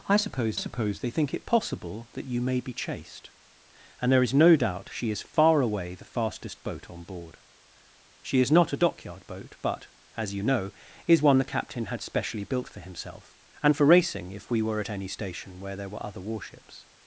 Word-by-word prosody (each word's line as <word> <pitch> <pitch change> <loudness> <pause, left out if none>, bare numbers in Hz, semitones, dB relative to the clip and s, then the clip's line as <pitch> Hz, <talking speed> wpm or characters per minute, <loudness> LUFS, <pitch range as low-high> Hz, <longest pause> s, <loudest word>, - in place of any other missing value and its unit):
"I 200 - +6
suppose 130 - -1
suppose 105 -4 -3
they 120 - -3
think 145 +2 -1
it - - -5
possible 120 - -2
that - - -7
you 120 -2 -3
may 130 0 0
be 125 0 -6
chased, - - -8 0.7
and 125 +1 +1
there 130 -1 +6
is 125 +3 -2
no 165 +3 +9
doubt 100 -8 -3
she 115 - -3
is 105 - -3
far 155 -1 +4
away 100 -7 -2
the - - -17
fastest 115 -3 -5
boat - - -8
on 85 0 -13
board. 85 -3 -12 0.8
She 130 - +1
is 130 - +2
not 170 -2 +6
a - - 0
dockyard 95 - -2
boat, - - -12
but, - - -3 0.3
as 105 -3 -4
you 100 - -4
know, 110 -5 0 0.3
is 165 -3 +6
one 140 -3 +7
the 135 - +2
captain 120 -3 -4
had - - -5
specially 105 -3 -3
built 125 +2 -3
for - - -14
himself, 90 -2 -12 0.3
and 150 -1 +5
for 145 -2 +5
racing 170 - +5
if 100 +4 -13
we 115 -2 +2
were 110 -1 -1
at 110 - -5
any 95 -2 -5
station 95 -1 -8
where 100 0 -7
there 100 -1 -7
were 105 - -9
other 105 -3 -9
warships." 110 +1 -10
115 Hz, 205 wpm, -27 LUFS, 100-135 Hz, 0.8 s, no